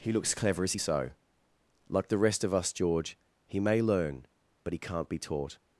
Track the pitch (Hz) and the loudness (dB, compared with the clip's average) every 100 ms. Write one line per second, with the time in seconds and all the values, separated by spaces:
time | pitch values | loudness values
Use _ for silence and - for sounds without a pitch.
0 | 117 113 - - 107 87 92 101 - 73 | 2 0 0 2 2 2 0 -2 0 0
1 | 64 - _ _ _ _ _ _ _ 95 | -2 -10 _ _ _ _ _ _ _ -2
2 | - 104 110 101 101 92 90 - 90 82 | 0 2 4 2 0 0 0 0 2 2
3 | 78 - _ _ _ 98 104 110 113 95 | -2 -12 _ _ _ -2 2 2 2 2
4 | 78 65 67 _ _ _ - 85 - 85 | 0 -6 -16 _ _ _ -8 -8 -6 -6
5 | 78 82 - 76 69 - _ | -4 -6 -4 -4 -4 -10 _